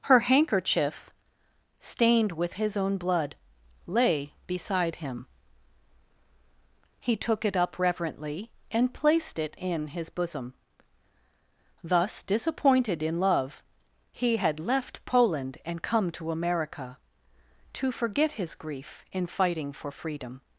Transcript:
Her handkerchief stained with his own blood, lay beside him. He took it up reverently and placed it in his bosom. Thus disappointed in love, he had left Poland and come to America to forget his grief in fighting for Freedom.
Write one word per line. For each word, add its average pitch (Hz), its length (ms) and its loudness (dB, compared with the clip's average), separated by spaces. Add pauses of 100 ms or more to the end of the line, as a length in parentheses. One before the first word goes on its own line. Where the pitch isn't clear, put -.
Her 254 160 12
handkerchief 202 880 2 (640)
stained 226 540 2
with 170 220 -2
his 214 220 -2
own 196 220 0
blood, 175 380 0 (500)
lay 170 480 0 (140)
beside 180 480 -2
him. 127 320 -8 (1700)
He 233 160 0
took 220 300 -2
it 202 100 0
up 175 220 0
reverently 170 720 -2 (220)
and 247 240 2
placed 320 420 2
it 156 220 -4
in 165 300 -4
his 160 200 -6
bosom. 131 440 -4 (1300)
Thus 175 400 0
disappointed 240 800 0
in 160 160 -2
love, 160 420 0 (500)
he 240 260 -2
had 160 220 -2
left 247 460 -6
Poland 160 600 0
and 170 180 -6
come 208 300 0
to 160 180 -6
America 160 680 -4 (760)
to 262 180 -2
forget 240 420 -2
his 175 220 -8
grief 147 560 -12
in 180 160 -2
fighting 160 460 -2
for 143 180 -10
Freedom. 139 480 -8 (180)